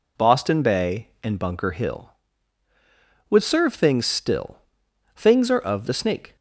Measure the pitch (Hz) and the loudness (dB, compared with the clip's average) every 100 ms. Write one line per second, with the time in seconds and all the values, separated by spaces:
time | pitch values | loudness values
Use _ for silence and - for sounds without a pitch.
0 | _ - 113 127 - 160 127 95 90 101 | _ 0 4 4 2 0 2 0 -2 -6
1 | - _ 110 98 92 90 98 82 104 - | -10 _ -6 -4 -4 -4 -6 -4 -6 -6
2 | - _ _ _ _ _ _ _ _ _ | -16 _ _ _ _ _ _ _ _ _
3 | _ _ _ 208 - 311 339 - 156 127 | _ _ _ 2 4 0 0 2 2 2
4 | - - - - - - _ _ _ _ | -2 -4 -2 -4 -6 -18 _ _ _ _
5 | _ _ 214 254 240 254 - 202 117 131 | _ _ 2 4 2 -2 -2 -4 -4 -4
6 | 220 190 - _ | -4 -6 -10 _